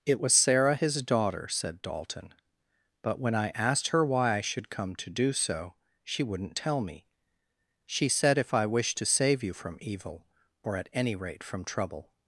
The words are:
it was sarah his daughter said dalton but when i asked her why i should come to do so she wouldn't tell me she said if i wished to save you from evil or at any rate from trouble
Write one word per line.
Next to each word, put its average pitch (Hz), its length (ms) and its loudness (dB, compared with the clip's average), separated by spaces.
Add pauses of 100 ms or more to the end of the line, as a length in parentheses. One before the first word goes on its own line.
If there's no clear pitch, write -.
it 135 140 4
was 139 140 2
sarah 135 420 6
his 147 300 0
daughter 104 460 0
said - 340 -6
dalton 82 520 -8 (680)
but 110 180 -2
when 120 140 0
i 107 160 0
asked 123 380 0
her 165 160 4
why 127 320 2
i 104 40 0
should - 300 -6
come 95 260 -6
to - 140 -12
do 131 220 2
so 87 420 -4 (280)
she - 200 -4
wouldn't 98 340 -4
tell 147 240 0
me 82 260 -8 (800)
she - 220 0
said 143 300 4
if 131 160 0
i 110 120 4
wished 117 320 0
to 107 80 -2
save 135 360 2
you 95 100 -4
from 85 280 -10
evil 90 460 -10 (360)
or 104 140 -2
at 90 160 -6
any 123 220 0
rate 90 300 -8
from 92 200 -6
trouble 87 500 -6 (140)